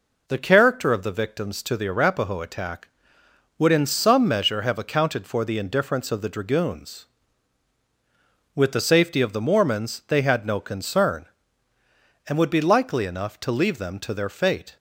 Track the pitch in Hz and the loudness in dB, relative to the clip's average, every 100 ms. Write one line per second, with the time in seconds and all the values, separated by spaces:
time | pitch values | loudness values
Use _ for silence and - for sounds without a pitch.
0 | _ _ _ 135 - 190 247 247 147 113 | _ _ _ -6 6 6 6 2 -2 0
1 | 101 92 110 - 101 101 - 113 101 95 | -2 -4 -6 -6 -8 -8 -6 -4 -2 2
2 | 160 185 101 92 82 - 90 85 _ _ | 0 0 -6 -6 -8 -8 -8 -10 _ _
3 | _ _ _ _ _ _ 160 160 143 - | _ _ _ _ _ _ 2 4 2 2
4 | 214 262 220 107 98 107 120 110 - 156 | 4 4 4 2 0 -2 -2 -4 -4 -2
5 | 156 117 98 120 113 110 98 135 139 135 | -2 -4 -4 -4 -2 -4 -2 -4 -2 -6
6 | - 110 104 107 101 147 165 76 69 - | -4 -6 -4 -8 -2 -2 -2 -6 -14 -20
7 | - _ _ _ _ _ _ _ _ _ | -20 _ _ _ _ _ _ _ _ _
8 | _ _ _ _ _ - 135 117 - 165 | _ _ _ _ _ 0 2 2 4 4
9 | 170 139 120 107 120 214 175 107 113 - | 4 0 0 0 2 2 2 0 -4 -10
10 | _ 151 135 120 110 101 - 98 - 190 | _ 0 2 0 0 -4 -4 -10 -2 0
11 | 185 82 82 _ _ _ _ _ _ _ | 0 -2 -14 _ _ _ _ _ _ _
12 | _ _ - 147 160 160 156 226 254 135 | _ _ -6 0 2 2 4 2 2 -2
13 | 95 90 104 - - 120 202 151 92 98 | -2 -4 -8 -6 -4 0 -2 -2 -8 -8
14 | - 101 98 - 185 85 - _ | -8 -6 -6 -2 -2 -2 -8 _